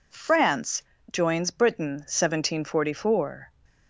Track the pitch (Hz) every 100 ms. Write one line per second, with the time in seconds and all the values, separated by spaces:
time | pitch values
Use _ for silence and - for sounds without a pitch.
0 | _ - - 330 220 139 - - _ _
1 | - - 165 165 180 - 240 226 151 139
2 | - - 165 156 151 160 151 160 151 147
3 | 214 220 139 131 - _ _ _